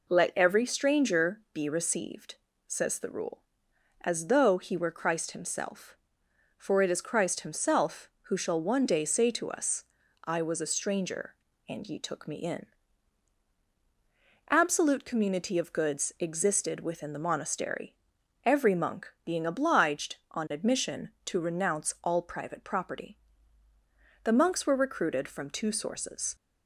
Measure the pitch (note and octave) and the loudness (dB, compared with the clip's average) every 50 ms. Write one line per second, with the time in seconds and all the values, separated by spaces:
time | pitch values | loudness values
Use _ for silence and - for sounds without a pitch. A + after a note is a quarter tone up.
0 | _ _ F3+ F3 E3+ - - - F3+ F3+ F#3+ G#3+ A#3+ B3 - - - C#4 D4 D4+ | _ _ 4 4 4 4 4 4 4 6 6 4 2 2 -2 0 2 4 4 4
1 | C#4 A3 F3+ D#3+ D#3+ F3 G#3 - _ _ _ D#3 D3 D3 C#3+ E3 E3 - - - | 4 4 4 2 2 2 0 -6 _ _ _ -4 -4 -2 -2 -2 -2 -2 -2 -2
2 | - - - - - - - _ _ _ _ _ _ _ - - E3+ - - - | -4 -8 -12 -14 -16 -20 -20 _ _ _ _ _ _ _ -4 -2 -2 -2 -2 -4
3 | - - - G2+ E2 - - _ _ _ _ _ _ _ _ _ _ _ _ _ | -6 -8 -6 -6 -6 -6 -8 _ _ _ _ _ _ _ _ _ _ _ _ _
4 | - F3+ F3 D#3+ E3 D#3+ A#3+ D4 C#4 G#3+ F#3 F#3 - - G3 E3+ F3 E3 - - | -4 -2 -2 -2 0 2 4 6 6 6 4 2 0 -4 -2 -2 -2 -4 -4 -2
5 | - F3+ E3 D#3+ - - - - F3 - - - - - - - - - - _ | 0 0 0 0 -4 -8 -10 -10 -8 -8 -6 -6 -6 -8 -10 -18 -20 -20 -20 _
6 | _ _ _ _ _ _ _ _ _ _ _ _ - - G3 G3 G3 F3+ F3+ F3 | _ _ _ _ _ _ _ _ _ _ _ _ -2 0 2 2 4 2 2 -2
7 | - - - A3+ G3 F3 - - - E3 D#3 - - D#4+ D#4 A#3+ D3 D#3+ - - | -4 0 2 2 2 2 0 -6 -6 -10 -6 -4 0 2 4 2 2 0 -2 -12
8 | - _ _ _ _ - G3 F3+ - - E3+ E3 D#3+ F#3 A#3+ C#4 B3+ A3+ F3+ D#3+ | -20 _ _ _ _ -4 -4 -2 0 0 0 0 0 0 0 2 2 2 2 0
9 | D#3 - - - A#3 A#3+ A#3 - - - - - - - - - - _ _ _ | 2 0 2 2 2 2 0 -2 -6 -6 -8 -6 -4 -4 -4 -4 -6 _ _ _
10 | _ _ _ _ - D#3 E3 E3+ E3 D#3 E3 - - - - - - G#3+ G3 G3 | _ _ _ _ -6 -4 -2 -2 0 -2 -2 -4 -2 -2 -4 -2 0 0 0 0
11 | F#3 - - - - - _ _ _ _ _ _ _ - - - D#3 - D#3 - | -2 -2 -4 -8 -8 -10 _ _ _ _ _ _ _ -12 -10 -10 -8 -8 -8 -10
12 | - - - - - - D3+ - - F3 D#3 - - _ _ _ _ _ _ _ | -8 -8 -10 -10 -8 -10 -8 -6 -6 -6 -6 -6 -10 _ _ _ _ _ _ _
13 | _ _ _ _ _ _ _ _ _ _ _ _ _ _ _ _ _ _ _ _ | _ _ _ _ _ _ _ _ _ _ _ _ _ _ _ _ _ _ _ _
14 | _ _ _ _ _ _ _ _ _ - C#4+ D#4+ F4 F4 - - E4+ D4 C#4 - | _ _ _ _ _ _ _ _ _ 4 4 4 6 4 4 2 4 4 2 0
15 | - - B3 A3+ G#3 G3 F#3 F3+ F3 - G3 E3+ E3 - - E3 D#3 D3+ D3 - | -2 -4 -2 0 0 2 0 -2 -2 0 0 0 0 0 -2 0 0 0 0 -2
16 | - - - _ F3+ D#3+ D#3 E3 - G3+ G3 - - E3 D#3+ D#3+ D#3+ E3 E3 - | -4 -4 -4 _ -6 -6 -2 0 0 2 2 2 -2 -2 -6 -4 -6 -6 -6 -6
17 | D#3 D3 D3 C#3+ D#3+ F3 E3 C#3+ D3 - - - - - - - - - _ _ | -8 -8 -8 -4 0 0 0 0 -2 -4 -4 -4 -4 -4 -4 -6 -8 -12 _ _
18 | _ _ _ _ _ _ _ _ _ A3+ C#4 C#4+ - G#3 F#3+ E3+ D#3+ B2+ - - | _ _ _ _ _ _ _ _ _ 2 2 6 4 4 4 4 0 -2 -4 -8
19 | - - _ _ _ - E3 E3 D#3+ E3 E3+ - C#4+ E4+ D#4 A3+ E3+ D#3 D3 - | -14 -18 _ _ _ -4 -4 -2 -2 -2 -2 0 2 4 6 6 6 4 2 -4
20 | - - - _ _ _ - D#3+ D#3+ D#3+ D3 D3+ F3+ A3+ C4 B3+ - - D3 - | -6 -10 -10 _ _ _ -6 -6 -4 -4 -6 0 2 2 2 2 0 -4 -6 -8
21 | - - _ _ _ - - F#3 D#3+ E3+ E3+ F3 F#3+ F3+ D#3 D#3 - - - _ | -10 -12 _ _ _ -4 -2 -2 -2 0 -2 0 0 0 -2 -2 -4 -6 -6 _
22 | - F3 E3+ F3 E3+ - - E3+ - - - - _ - - F#3+ F3 - C3 - | -2 0 0 0 0 -2 -10 -8 -8 -8 -12 -14 _ -4 -2 -2 -2 -4 -10 -10
23 | - - G#3 _ _ _ _ _ _ _ _ _ _ _ _ _ _ _ _ _ | -10 -16 -18 _ _ _ _ _ _ _ _ _ _ _ _ _ _ _ _ _
24 | _ _ _ _ _ A#3 A3 B3 D#4+ F4+ F4 - - D#4 C#4 B3+ C4+ C4 - - | _ _ _ _ _ 4 6 6 6 4 2 0 2 2 2 2 2 -2 0 -2
25 | F3+ D#3+ B2+ C3 C#3 - - - C#3+ C#3 - - - G#3+ G#3 - - - - - | -2 0 0 -2 -4 -4 -8 -10 -10 -8 -6 -4 -2 -2 -2 -2 -6 -6 -6 -6
26 | - - - - - - - _ _ _ _ _ _ | -10 -10 -8 -8 -8 -8 -8 _ _ _ _ _ _